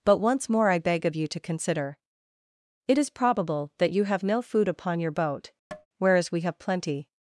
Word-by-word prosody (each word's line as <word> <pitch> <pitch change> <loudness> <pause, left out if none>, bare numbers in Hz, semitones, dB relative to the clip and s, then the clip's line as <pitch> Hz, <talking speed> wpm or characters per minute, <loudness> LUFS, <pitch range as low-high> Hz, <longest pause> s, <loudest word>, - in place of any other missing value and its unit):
"But 205 -1 +7
once 255 +7 +1
more 220 -3 +4
I 175 - +3
beg 170 0 0
of 165 -2 0
you 155 -1 -2
to 160 +3 -7
consider. 160 -4 -4 0.9
It 260 +3 +5
is 290 -2 +2
probable 170 - 0
that 175 -2 +2
you 205 +3 +2
have 200 -1 -1
no 220 +5 +1
food 215 -4 +1
upon 175 0 -2
your 165 -1 -2
boat, 150 -3 -3 0.5
whereas 185 -3 +4
we 170 -1 -1
have 170 -2 -3
plenty. 155 -7 -4
175 Hz, 200 wpm, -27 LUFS, 160-205 Hz, 0.9 s, But